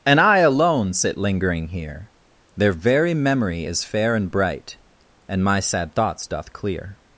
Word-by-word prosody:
And 140 +2 +6
I 205 +2 +7
alone 150 - +3
sit 90 - 0
lingering 95 -4 -2
here! 85 +3 -11 0.5
Their 100 +1 +3
very 135 - +2
memory 125 - -1
is 85 +1 -2
fair 110 +2 -1
and 100 -5 -3
bright, 95 -3 -3 0.5
And 95 -1 -2
my 100 0 +2
sad 85 -4 -3
thoughts - - -2
doth - - -9
clear. 100 0 -8
100 Hz, 160 wpm, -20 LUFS, 90-135 Hz, 0.5 s, I